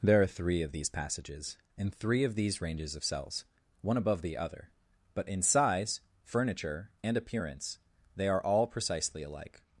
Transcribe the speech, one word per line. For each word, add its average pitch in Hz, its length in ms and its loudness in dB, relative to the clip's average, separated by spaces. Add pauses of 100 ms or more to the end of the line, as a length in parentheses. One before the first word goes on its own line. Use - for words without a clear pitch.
There 104 200 8
are 92 40 4
three 87 360 0
of 73 80 -4
these 73 180 -4
passages, 73 680 -8 (180)
and 98 160 -2
three 120 300 0
of 123 100 0
these 104 260 0
ranges 78 360 -4
of 76 80 -8
cells, - 420 -6 (360)
one 110 160 2
above 101 260 2
the 82 120 -2
other; - 360 -6 (420)
but - 160 -4
in 95 140 0
size, 113 580 4 (220)
furniture 104 640 -2 (140)
and 117 120 0
appearance, 80 600 -4 (380)
they 98 120 0
are 95 140 4
all 104 240 4
precisely 87 560 -2
alike. 71 400 -12 (200)